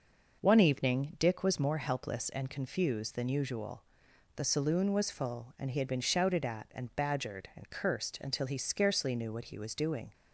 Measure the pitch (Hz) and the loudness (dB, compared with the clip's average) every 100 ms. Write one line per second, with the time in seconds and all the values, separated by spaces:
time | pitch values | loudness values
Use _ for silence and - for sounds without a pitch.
0 | _ _ _ _ 185 226 170 139 131 127 | _ _ _ _ 6 8 8 6 2 2
1 | 143 - 165 185 190 180 139 156 147 127 | -2 2 2 4 0 2 0 0 -2 -2
2 | - 117 - - 131 - 131 - 170 110 | -2 -4 -4 -6 -6 -6 -4 0 0 0
3 | 110 - 123 143 135 117 104 107 _ _ | -4 -4 0 0 -2 -4 -6 -10 _ _
4 | - - _ - 139 151 143 170 196 202 | -20 -20 _ -6 0 2 2 2 2 2
5 | 208 - 127 120 117 - 135 135 131 127 | 0 -2 -4 -4 -10 -6 -2 -2 0 0
6 | - 180 185 180 131 110 - - 123 - | 0 2 2 2 0 -4 -8 -8 -6 -2
7 | 143 143 123 98 - - - - 196 113 | 0 0 -2 -8 -12 -16 -12 -4 -2 -2
8 | - - 139 - 131 135 - - 202 196 | -4 -6 -6 -4 -2 -2 -4 2 2 2
9 | 135 120 113 110 - 104 107 - 156 135 | 0 -2 -2 -6 -8 -8 -8 -2 -2 -2
10 | 113 - _ | -6 -16 _